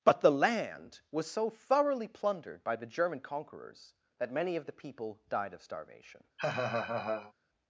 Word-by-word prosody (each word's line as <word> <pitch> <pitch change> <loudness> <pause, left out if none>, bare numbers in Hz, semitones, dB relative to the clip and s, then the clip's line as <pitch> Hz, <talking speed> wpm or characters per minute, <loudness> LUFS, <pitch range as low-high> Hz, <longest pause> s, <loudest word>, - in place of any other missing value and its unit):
But - - +8
the - - +10
land 205 +10 +1
was 160 +2 -2
so 220 +6 0
thoroughly 265 +2 +3
plundered 200 -5 -3
by 115 - 0
the 120 +1 -10
German 160 +4 +1
conquerors 145 +2 -10 0.2
that 125 - -3
many 170 +3 0
of 160 -3 -4
the - - -10
people 110 -7 -10
died 100 -2 -1
of 90 - -15
starvation. - - -13
160 Hz, 150 wpm, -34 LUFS, 130-210 Hz, 0.2 s, the